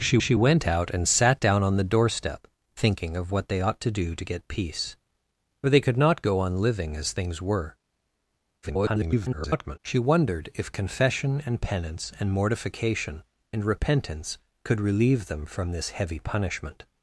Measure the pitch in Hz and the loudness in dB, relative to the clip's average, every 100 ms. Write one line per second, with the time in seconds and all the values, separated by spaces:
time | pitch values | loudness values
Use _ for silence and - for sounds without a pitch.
0 | - 120 - 113 123 160 - 85 87 92 | 4 2 4 4 6 4 2 0 0 0
1 | 87 - 120 135 107 101 98 98 92 113 | 0 4 4 4 4 4 4 2 2 4
2 | 113 - 85 - - _ _ - 113 95 | 2 0 -6 -8 -18 _ _ 0 0 2
3 | 82 85 87 98 - 95 95 - 120 104 | -4 -6 -2 -2 -2 -2 0 -2 -4 -2
4 | 85 82 - 87 _ - 82 - - - | -4 -4 -8 -8 _ -6 -4 -6 -8 -10
5 | _ _ _ _ _ _ 139 139 131 120 | _ _ _ _ _ _ 4 4 4 4
6 | 151 170 110 95 92 92 110 104 80 78 | 4 4 2 2 2 2 0 0 -4 -6
7 | 76 - 90 82 92 104 80 _ _ _ | -6 -4 -6 -4 -2 -2 -4 _ _ _
8 | _ _ _ _ _ _ - 87 104 110 | _ _ _ _ _ _ -4 0 2 2
9 | 82 120 104 127 - 151 - 69 - 127 | 2 0 0 -4 -2 -4 -4 -12 -2 0
10 | 120 170 131 82 71 - - - 95 - | 4 4 2 -2 -6 -8 -6 -4 -6 0
11 | 131 - 139 139 123 117 - 98 80 85 | 0 2 -2 -2 -2 -4 -2 -2 -4 -8
12 | - - 101 95 104 113 - - 113 107 | -12 -4 0 2 2 0 -6 -4 -2 -2
13 | - 76 - _ _ 110 104 101 - 143 | -6 -10 -16 _ _ -4 -2 0 2 2
14 | - 78 - - _ _ - 113 101 101 | 0 -8 -10 -14 _ _ -4 0 2 4
15 | 123 131 92 76 76 - 87 87 - - | 4 2 0 -8 -6 -4 -4 -4 -6 -6
16 | 92 82 - 107 92 - 73 - - _ | -4 -4 -4 -2 -2 -4 -10 -14 -20 _